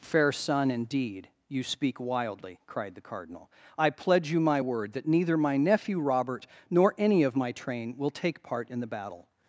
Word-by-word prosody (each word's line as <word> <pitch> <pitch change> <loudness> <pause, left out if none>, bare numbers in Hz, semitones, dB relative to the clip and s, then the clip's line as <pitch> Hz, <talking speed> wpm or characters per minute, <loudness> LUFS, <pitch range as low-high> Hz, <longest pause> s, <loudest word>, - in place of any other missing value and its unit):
"Fair 150 -3 +4
son, 140 -1 +1
indeed 115 -4 -4 0.2
you 135 -2 -3
speak 130 +1 -2
wildly," 115 -8 -5
cried - - -8
the - - -18
Cardinal. - - -13 0.3
"I 155 -1 +4
pledge 180 -3 +2
you 170 - +3
my 155 -3 +4
word 115 -6 -3
that 135 - -7
neither 165 +1 +3
my 145 -3 +2
nephew 200 +3 +3
Robert 130 -3 -1 0.2
nor 180 +4 +6
any 210 -5 +5
of 135 -4 +1
my 125 -2 0
train 120 -1 -7
will 145 +1 -1
take 170 -7 -3
part 120 0 -6
in 120 -1 -6
the 120 - -5
battle. - - -10
135 Hz, 190 wpm, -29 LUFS, 125-160 Hz, 0.3 s, nor